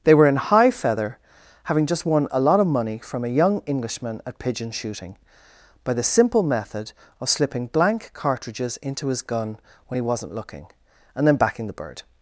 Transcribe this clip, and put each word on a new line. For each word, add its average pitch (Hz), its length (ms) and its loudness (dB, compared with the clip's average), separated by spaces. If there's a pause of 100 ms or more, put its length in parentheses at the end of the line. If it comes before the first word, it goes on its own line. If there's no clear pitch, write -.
They 156 100 8
were 151 140 8
in 139 100 2
high 226 340 4
feather, 110 460 -2 (460)
having 156 220 2
just 160 200 -2
won 151 260 2
a 131 80 0
lot 151 200 4
of 202 80 2
money 113 320 -2
from - 240 -8
a 120 60 -4
young 170 360 2
Englishman 117 600 -6
at - 140 -12
pigeon 117 320 -4
shooting, 101 440 -10 (680)
by 127 100 -2
the 117 100 -2
simple 233 400 4
method 110 480 -4 (280)
of 131 100 -6
slipping 123 400 -2
blank 196 460 0
cartridges 123 640 -4
into 139 300 -6
his 131 140 -2
gun 110 360 -6 (300)
when 127 100 -6
he 127 60 0
wasn't 113 340 -4
looking, 82 320 -12 (480)
and 147 120 2
then 147 80 6
backing 113 320 -2
the 98 60 -8
bird. 73 300 -14 (180)